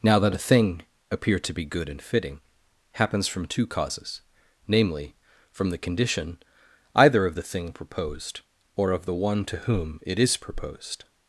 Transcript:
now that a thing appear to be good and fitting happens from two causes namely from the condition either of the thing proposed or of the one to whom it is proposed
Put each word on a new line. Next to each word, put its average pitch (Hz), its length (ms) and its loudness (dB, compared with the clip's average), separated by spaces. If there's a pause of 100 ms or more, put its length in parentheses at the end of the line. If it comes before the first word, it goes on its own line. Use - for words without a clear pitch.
now 107 160 8
that 98 140 4
a - 140 -6
thing 107 340 4 (300)
appear - 260 0
to - 160 -6
be 82 100 -6
good 78 260 -6
and 71 120 -12
fitting 78 380 -4 (540)
happens 104 340 0
from 90 180 -4
two 117 220 -2
causes - 540 -6 (460)
namely 85 480 0 (360)
from 98 180 -2
the 87 80 -4
condition 87 640 -4 (560)
either 120 320 8
of 82 80 -2
the 85 80 -6
thing 85 320 -8
proposed - 680 -8 (380)
or 95 140 2
of 87 120 -2
the 90 100 -4
one 101 320 0
to - 120 -6
whom 80 460 -2
it 92 140 -2
is 120 200 4
proposed - 680 -10 (240)